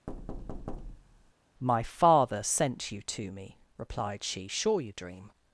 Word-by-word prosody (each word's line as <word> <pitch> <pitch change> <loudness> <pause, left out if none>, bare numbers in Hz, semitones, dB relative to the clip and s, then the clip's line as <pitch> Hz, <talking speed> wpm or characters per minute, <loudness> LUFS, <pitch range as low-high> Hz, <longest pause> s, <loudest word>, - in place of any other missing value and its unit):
"My 120 -3 +1
father 130 -9 +5
sent 130 +4 0
you 100 -2 -10
to 105 -2 -7
me!" 95 0 -16 0.2
replied 100 0 -7
she: 95 0 -5
"sure 210 - 0
you 115 -8 -11
dream." 95 +2 -15
105 Hz, 120 wpm, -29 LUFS, 100-125 Hz, 0.2 s, father